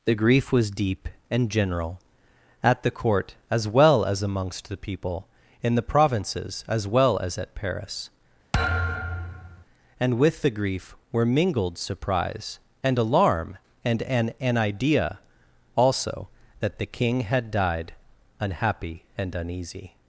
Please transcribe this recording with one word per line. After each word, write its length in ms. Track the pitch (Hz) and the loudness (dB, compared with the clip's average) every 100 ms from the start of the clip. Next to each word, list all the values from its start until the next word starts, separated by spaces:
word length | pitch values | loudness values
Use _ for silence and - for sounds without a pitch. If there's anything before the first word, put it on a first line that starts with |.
The 100 | - | 0
grief 360 | 110 110 135 - | 2 4 4 4
was 200 | 127 107 | 2 2
deep 360 | 101 98 92 - - _ | 0 -2 -2 -8 -16 _
and 200 | 120 117 | -2 0
general, 500 | 107 98 87 82 90 _ _ _ _ _ _ | 0 0 0 -4 -8 _ _ _ _ _ _
at 200 | 120 127 | 2 2
the 80 | 123 | 0
court 440 | - 120 101 - - _ | 0 0 0 0 -14 _
as 160 | 117 104 | -2 2
well 380 | 113 160 127 95 | 6 6 6 2
as 180 | 98 | 0
amongst 460 | 101 98 92 - - | -2 -2 -4 -8 -10
the 80 | 98 | -10
people, 500 | - 92 95 85 - _ _ _ | -8 -6 -6 -6 -10 _ _ _
in 140 | 120 117 | 0 0
the 60 | |
provinces 840 | 113 147 151 117 92 90 92 - - | 2 4 4 2 -4 -8 -8 -12 -4
as 180 | 113 98 | -4 0
well 320 | 120 135 95 | 2 4 2
as 180 | 90 98 | -2 -6
at 180 | - - | -10 -6
Paris; 540 | 98 92 98 - - _ _ _ _ - - - - - - - - - - - - _ _ _ | -6 -6 -8 -14 -14 _ _ _ _ 0 0 0 -2 -4 -8 -8 -10 -14 -18 -20 -20 _ _ _
and 200 | 127 117 | 0 4
with 240 | 156 - | 2 2
the 80 | 147 | -2
grief 440 | 104 101 92 - - _ | 0 -4 -4 -10 -20 _
were 140 | 117 | 0
mingled 540 | 120 135 185 127 90 87 | 2 4 2 2 -2 -4
surprise 800 | - 95 - 92 87 113 - - _ _ | -8 -6 -2 -2 -2 -6 -12 -16 _ _
and 160 | 131 123 | -2 0
alarm, 580 | 113 147 190 87 82 92 _ _ | 2 4 4 2 -4 -12 _ _
and 200 | 123 113 | -2 -2
an 300 | - 127 113 - | 0 0 0 -2
an 200 | 131 120 | -2 0
idea, 600 | 107 101 135 139 78 - _ _ _ _ _ | 0 0 2 2 0 -6 _ _ _ _ _
also, 540 | - 131 127 - - - - - - | 2 2 2 -6 -8 -12 -18 -20 -6
that 180 | 104 - | -6 -4
the 80 | |
king 360 | 101 - 120 123 | -8 -2 0 0
had 280 | 101 131 113 | 0 -2 -2
died 440 | 107 92 82 82 - - _ _ _ | -2 0 -2 -6 -14 -20 _ _ _
unhappy 680 | 101 - 110 - 85 82 _ - | -6 -2 -2 -2 -8 -10 _ -8
and 180 | 95 | -6
uneasy. 600 | 87 85 90 85 92 92 _ | -4 -6 -6 -8 -12 -16 _